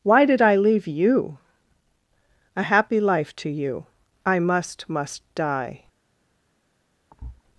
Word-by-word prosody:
Why 225 +7 +7
did 265 -3 +3
I 215 -3 +6
leave 205 0 +2
you? 165 - 0 1.2
A 190 - -2
happy 215 +2 +2
life 180 -7 -1
to 155 - -8
you. 140 -3 -6 0.4
I 190 -1 +2
must 180 0 -2
must 145 -3 -7
die." 140 -6 -5
185 Hz, 110 wpm, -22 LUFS, 150-215 Hz, 1.2 s, Why